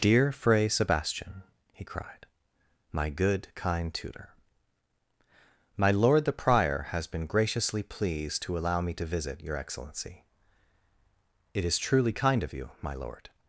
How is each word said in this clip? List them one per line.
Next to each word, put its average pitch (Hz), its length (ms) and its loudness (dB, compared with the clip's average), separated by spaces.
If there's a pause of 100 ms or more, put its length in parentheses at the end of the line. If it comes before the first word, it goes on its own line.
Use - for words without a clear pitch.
"Dear 120 300 4
Fray 110 360 4
Sebastian!" 95 760 -2 (300)
he 98 100 -14
cried; - 420 -12 (640)
"my 76 200 -4
good, 92 440 0
kind 85 400 -2
tutor!" - 360 -10 (1500)
"My 98 160 6
lord 127 320 6
the - 80 0
prior 78 520 2 (100)
has 82 120 -2
been 82 200 -6
graciously 107 580 0
pleased 78 600 -4
to 87 140 -4
allow 87 220 0
me 87 140 -2
to - 120 -4
visit 78 380 -6
your 78 140 -4
Excellency." - 680 -12 (1300)
"It 90 120 0
is 85 120 0
truly 123 360 2
kind 135 300 2
of 71 100 -8
you, 65 260 -8
my 71 140 -6
lord 62 360 -10 (200)